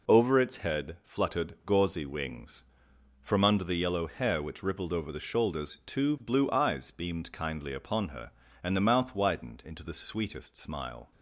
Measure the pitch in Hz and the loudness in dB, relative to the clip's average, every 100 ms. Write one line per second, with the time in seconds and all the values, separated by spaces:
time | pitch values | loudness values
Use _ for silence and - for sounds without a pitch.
0 | - 110 120 131 127 - 87 76 71 80 | 8 8 8 4 4 0 -2 -2 -4 -14
1 | _ - 92 85 82 82 - 98 98 87 | _ -2 0 0 -4 -8 2 4 4 0
2 | 69 71 67 60 58 - _ _ _ - | -4 -4 -6 -8 -14 -16 _ _ _ -20
3 | _ _ - 101 101 104 87 87 87 87 | _ _ 0 4 6 4 2 0 2 0
4 | 82 - 123 82 73 - 95 92 87 85 | -2 -2 0 0 -4 -4 -4 -4 -2 -2
5 | 73 73 - 117 110 78 73 - - - | -4 -8 -2 0 0 0 -6 -8 -6 -2
6 | 143 147 110 131 139 127 143 73 - - | 0 -2 2 2 4 2 0 -2 -8 -6
7 | 87 82 - - 80 78 71 67 - 110 | -4 -4 -8 -6 -4 -4 -6 -8 -4 -2
8 | 92 65 58 _ - - 90 95 104 127 | -2 -6 -14 _ -20 -8 -2 2 4 4
9 | 123 98 98 85 60 58 76 78 82 80 | 2 0 2 0 -6 -14 -14 -12 -8 -6
10 | - 110 107 - - - - 73 62 58 | -4 -2 -4 -6 -12 -12 -8 -8 -8 -10
11 | 60 _ | -18 _